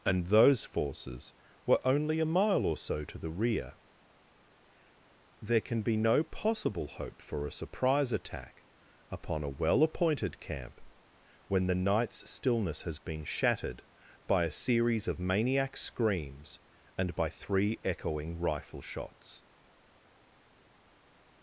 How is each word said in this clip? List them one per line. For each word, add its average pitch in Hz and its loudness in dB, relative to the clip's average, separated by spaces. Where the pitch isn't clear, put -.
And 92 2
those 113 6
forces 71 -4
were 127 4
only 151 2
a 160 2
mile 170 2
or 80 2
so 76 -4
to - -12
the 82 -4
rear. 85 -2
There 110 2
can 117 -2
be 110 2
no 113 4
possible 110 -2
hope - -8
for 73 -4
a 73 -6
surprise 131 0
attack - -6
upon 80 -4
a 73 -2
well 80 2
appointed 156 -2
camp 65 -10
when 92 2
the 92 2
night's 98 0
stillness 113 0
has 78 -4
been 80 -6
shattered 80 -2
by 90 2
a 82 -2
series 117 2
of 82 -2
maniac 117 0
screams 78 -2
and 90 0
by 80 2
three 101 0
echoing 82 -2
rifle 76 -2
shots. - -10